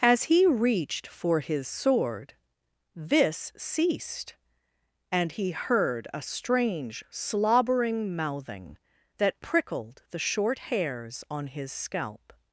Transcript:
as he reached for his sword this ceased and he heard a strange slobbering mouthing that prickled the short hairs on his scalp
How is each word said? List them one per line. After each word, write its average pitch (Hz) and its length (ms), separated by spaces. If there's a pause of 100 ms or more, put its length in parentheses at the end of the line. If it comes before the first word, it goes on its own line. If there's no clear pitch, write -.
as 240 200
he 349 220
reached 226 640
for 165 320
his 143 280
sword 139 680 (640)
this 165 600
ceased - 800 (760)
and 175 200
he 185 220
heard 151 640
a 147 80
strange 190 880
slobbering 226 1040
mouthing 135 640 (380)
that - 240
prickled 131 680
the 170 80
short 220 400
hairs 123 720
on 147 160
his 135 260
scalp - 600 (180)